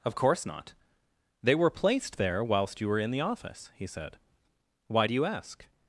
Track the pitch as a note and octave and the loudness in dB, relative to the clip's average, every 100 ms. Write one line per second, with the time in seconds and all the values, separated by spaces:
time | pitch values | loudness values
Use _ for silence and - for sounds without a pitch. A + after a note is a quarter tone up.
0 | A#2+ - C3 C3 - D2 - - _ _ | -6 0 2 2 -4 -10 -14 -20 _ _
1 | _ _ _ _ A2+ D3+ E3+ - F#3+ C4 | _ _ _ _ 2 4 4 2 0 2
2 | - - F#2+ F2+ A#2 G2+ G2 - G#2 G#2+ | -4 -2 0 0 2 2 2 -2 0 0
3 | A2 C3 E3 A#3+ - - - _ G2 - | 0 -2 -2 -4 -10 -14 -20 _ -10 -10
4 | D#2 - _ _ _ _ _ _ _ A2+ | -12 -14 _ _ _ _ _ _ _ 2
5 | G#2+ B2 E3 D#3+ - - - _ | 2 0 -2 -4 -12 -20 -20 _